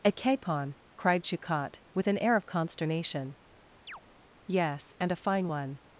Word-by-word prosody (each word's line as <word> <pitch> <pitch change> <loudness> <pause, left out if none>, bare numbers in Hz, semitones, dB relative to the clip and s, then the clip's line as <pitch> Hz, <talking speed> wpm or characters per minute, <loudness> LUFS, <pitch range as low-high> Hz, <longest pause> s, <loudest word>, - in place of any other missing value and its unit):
"A 205 - +8
capon!" 160 - 0 0.2
cried 180 -1 +4
Chicot, 160 -5 -1
with 190 +1 0
an 200 0 +4
air 230 +3 +5
of 210 - +1
consternation. 160 -4 -2 1.1
"Yes, 155 -7 0
and 180 0 0
a 180 - 0
fine 195 -1 +1
one." 140 -3 -5
170 Hz, 140 wpm, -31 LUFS, 145-190 Hz, 1.1 s, A